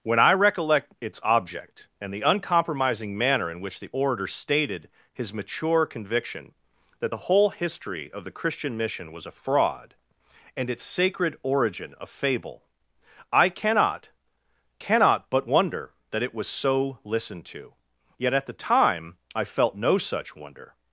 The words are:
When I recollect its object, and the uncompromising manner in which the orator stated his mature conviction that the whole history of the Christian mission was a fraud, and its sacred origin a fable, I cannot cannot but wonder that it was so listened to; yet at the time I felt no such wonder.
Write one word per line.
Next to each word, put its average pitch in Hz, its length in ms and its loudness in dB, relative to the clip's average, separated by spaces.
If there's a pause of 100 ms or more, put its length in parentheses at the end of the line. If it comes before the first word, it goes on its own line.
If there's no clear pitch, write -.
When 113 140 2
I 131 160 8
recollect 185 640 2
its 107 220 -8
object, 101 680 -2 (140)
and 98 100 -8
the 104 120 -6
uncompromising 139 920 0
manner 113 360 0
in 87 100 -10
which 95 180 -10
the 101 120 -12
orator 127 340 -2
stated 120 640 -4 (240)
his 104 200 -8
mature 160 520 -2
conviction 104 680 -6 (480)
that 113 100 -2
the 110 180 -6
whole 202 220 4
history 92 640 -8
of 98 100 -10
the 92 80 -10
Christian 143 460 -6
mission 107 340 -4
was 82 160 -12
a 82 60 -12
fraud, 92 640 0 (600)
and 123 140 -4
its 117 140 -6
sacred 180 580 0
origin 110 580 0
a - 60 -8
fable, 95 560 -4 (680)
I 156 160 6
cannot 180 640 0 (680)
cannot 180 520 4
but 131 180 2
wonder 117 460 0 (200)
that 110 120 0
it 123 120 -6
was 104 140 -4
so 135 560 0
listened 104 400 -4
to; - 300 -16 (420)
yet 123 160 0
at 135 120 0
the - 140 -12
time 95 580 2 (180)
I 110 80 0
felt 117 320 2
no 131 220 2
such - 360 -4
wonder. 69 400 -16 (180)